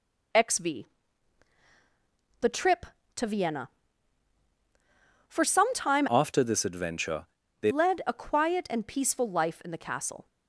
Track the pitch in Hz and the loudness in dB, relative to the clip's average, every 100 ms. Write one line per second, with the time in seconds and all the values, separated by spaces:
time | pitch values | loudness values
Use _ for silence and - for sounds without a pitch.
0 | _ _ _ 220 226 - 170 123 - _ | _ _ _ 2 2 -2 -2 -6 -12 _
1 | _ _ _ _ _ _ _ _ _ _ | _ _ _ _ _ _ _ _ _ _
2 | _ _ _ _ 233 - 370 349 - _ | _ _ _ _ -2 2 2 2 -2 _
3 | _ - 220 208 170 147 120 _ _ _ | _ -8 -4 0 -2 -2 -8 _ _ _
4 | _ _ _ _ _ _ _ _ _ _ | _ _ _ _ _ _ _ _ _ _
5 | _ _ _ - 330 - 440 508 294 277 | _ _ _ 0 2 4 2 2 0 2
6 | 277 - 151 - 117 107 98 87 87 82 | 4 4 4 2 2 0 -2 -4 -6 -4
7 | - 78 - _ _ _ - 285 349 359 | -4 -6 -8 _ _ _ 0 2 0 0
8 | - - - 294 320 359 - 233 208 277 | -4 -8 -2 0 2 0 -2 -6 -4 -4
9 | 262 - 240 175 165 - 180 165 - 131 | -2 -2 -2 0 0 -2 -12 -10 -8 -6
10 | - - - _ | -6 -10 -20 _